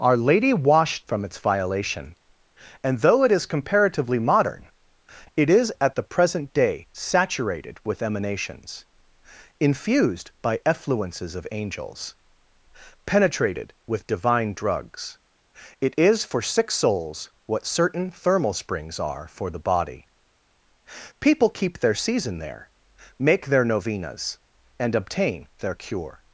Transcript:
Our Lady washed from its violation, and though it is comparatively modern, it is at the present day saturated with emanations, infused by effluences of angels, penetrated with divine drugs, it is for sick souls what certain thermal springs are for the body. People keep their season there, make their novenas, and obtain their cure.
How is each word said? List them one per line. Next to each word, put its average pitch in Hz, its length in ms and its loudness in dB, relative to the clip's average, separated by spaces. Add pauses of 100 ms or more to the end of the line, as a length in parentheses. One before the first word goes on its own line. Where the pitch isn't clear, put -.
Our 127 160 4
Lady 175 340 4
washed 156 560 4
from 104 220 -2
its - 140 -10
violation, 95 760 -2 (680)
and 131 160 0
though 214 260 6
it 233 60 4
is 185 160 2
comparatively 147 720 0
modern, 135 500 0 (680)
it 147 120 4
is 220 320 4
at 139 140 2
the - 80 -2
present 170 500 0
day 110 400 0
saturated 110 920 -2
with 104 200 -4
emanations, 101 840 -6 (760)
infused 147 760 0 (100)
by 110 240 0
effluences 98 680 -4
of 85 160 -8
angels, 101 640 -8 (920)
penetrated 135 680 0 (140)
with 110 200 -6
divine 113 460 0
drugs, 87 640 -6 (640)
it 131 160 -2
is 202 280 4
for 117 180 -4
sick - 280 -2
souls 85 600 -2 (160)
what 110 180 -4
certain 180 460 -2
thermal 170 420 0
springs 80 460 -8
are 76 300 -6
for 95 200 -8
the 80 180 -8
body. 85 380 0 (1160)
People 277 280 4
keep - 300 -4
their 110 160 2
season 160 420 -4
there, 71 340 -12 (480)
make 156 280 2
their 135 180 4
novenas, 101 720 -4 (420)
and 117 160 -2
obtain 104 540 -2 (120)
their 95 140 -4
cure. 82 480 -8 (120)